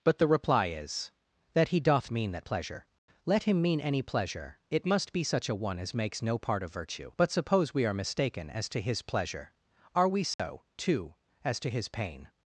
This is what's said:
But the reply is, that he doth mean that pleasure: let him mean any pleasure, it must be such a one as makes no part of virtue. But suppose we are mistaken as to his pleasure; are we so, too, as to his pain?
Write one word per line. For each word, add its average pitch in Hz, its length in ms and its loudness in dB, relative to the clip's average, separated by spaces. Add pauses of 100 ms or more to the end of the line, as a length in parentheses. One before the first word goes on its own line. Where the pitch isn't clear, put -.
But 160 140 4
the 160 100 4
reply 143 400 4
is, 78 440 -8 (420)
that 165 160 4
he 180 100 2
doth 139 320 4
mean 113 200 -2
that 87 140 -8
pleasure: 85 420 -6 (400)
let 202 180 2
him 180 200 4
mean 165 180 2
any 139 220 0
pleasure, 85 560 -4 (100)
it 156 160 0
must 190 260 2
be 175 120 0
such - 260 0
a 110 60 2
one 95 240 -2
as 95 120 -6
makes 110 300 -2
no 113 160 0
part 104 240 0
of 85 100 -6
virtue. - 460 -8
But 170 140 4
suppose 180 420 2
we 135 100 2
are 104 100 2
mistaken 120 540 -2
as 113 220 -6
to 113 120 -4
his 107 200 -2
pleasure; 82 520 -4 (420)
are 180 120 4
we 196 140 0
so, - 400 -6 (160)
too, 98 380 -2 (280)
as 127 180 -2
to 123 100 -4
his 123 160 -4
pain? 76 400 -8 (220)